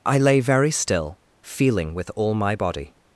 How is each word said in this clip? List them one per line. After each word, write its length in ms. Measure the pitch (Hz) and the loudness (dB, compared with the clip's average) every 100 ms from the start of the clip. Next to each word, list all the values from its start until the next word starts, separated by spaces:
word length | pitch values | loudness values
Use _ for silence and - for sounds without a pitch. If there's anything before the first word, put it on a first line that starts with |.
I 120 | - 139 | 2 2
lay 220 | 139 139 | 4 4
very 320 | 123 131 147 | 4 2 2
still, 480 | 156 - 90 76 - _ _ | -2 -2 -2 -2 -12 _ _
feeling 500 | - - 135 104 78 | -18 0 0 2 -4
with 160 | 85 - | -6 -8
all 180 | - 107 | -4 -2
my 220 | 107 101 | 0 -2
body. 400 | 104 95 76 71 _ _ | 0 -2 -4 -12 _ _